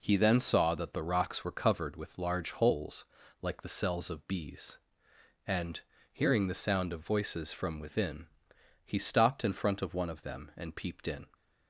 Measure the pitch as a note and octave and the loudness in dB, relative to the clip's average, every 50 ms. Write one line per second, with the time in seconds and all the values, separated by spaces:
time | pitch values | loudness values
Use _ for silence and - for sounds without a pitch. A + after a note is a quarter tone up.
0 | - - G2+ F#2 G#2+ G#2+ A#2 B2 - - - F#2+ E2 E2 E2 D#2+ E2+ D#2+ - - | 4 4 4 6 8 6 6 6 4 4 4 4 4 4 2 0 -4 -4 -4 -6
1 | D#2 E2+ F2+ F2+ F2+ - - - - F2 - - - A#2 G2+ - E2 D2 D2+ - | -2 0 2 2 0 0 -4 -6 -6 -6 -8 2 2 2 2 2 -2 -6 -6 -8
2 | D#2 - - - F2+ F2 F2+ F2+ E2 - - - A#2 A#2+ G2 D2 D2 - - - | -10 -10 -6 -4 -2 -2 -2 -2 -2 -6 0 2 4 4 4 2 -4 -8 -8 -10
3 | - _ _ - - - _ _ - F2+ - - - F#2 - - - F#2 F2 F2 | -10 _ _ -20 -20 -20 _ _ -6 -6 -6 -6 -4 -2 -2 0 0 0 0 -2
4 | E2+ - F2 D#2+ _ - G2 F2+ D#2 C#2 C#2+ - - - - - _ _ _ _ | -4 -4 -6 -8 _ -4 -4 -4 -4 -8 -10 -10 -12 -12 -12 -16 _ _ _ _
5 | _ _ _ - - _ _ _ _ - F#2+ F2+ E2+ E2+ E2 - _ _ _ _ | _ _ _ -20 -20 _ _ _ _ -2 -2 -2 -2 -4 -8 -10 _ _ _ _
6 | _ _ _ - D3+ C#3 C3 G#2+ G2+ F#2 F2+ - - A2 G2 F#2+ F#2 F2 E2 D#2+ | _ _ _ -2 2 2 4 4 2 2 0 0 2 2 2 2 0 -2 -4 -6
7 | - - G#2+ G#2 G2+ - - E2+ D#2 - - - - F2 D#2+ D2+ E2 - - A2+ | -2 0 0 0 0 0 -4 -2 -4 -4 -4 -4 -4 -4 -4 -6 -8 -4 -2 -2
8 | G2+ E2 C#2+ D2+ D#2+ - _ _ _ _ - _ _ _ _ _ _ - - G2 | 0 0 -4 -8 -12 -16 _ _ _ _ -20 _ _ _ _ _ _ -4 -2 0
9 | - - - A#2 A2+ B2 C#3 - - G#2 G2 - - G#2 G2 - G2 F2 - F2+ | 0 2 4 6 4 4 4 2 -2 -2 0 2 0 0 0 0 -2 -4 -2 -2
10 | F2+ E2 E2 - - - - - - - - - E2+ E2 - - - F3 - - | -2 -2 -4 -6 -8 -10 -10 -10 -12 -14 -10 -10 -10 -8 -8 -6 -6 -6 -6 -4
11 | - - - - - _ _ _ _ _ _ _ _ | -4 -4 -4 -4 -10 _ _ _ _ _ _ _ _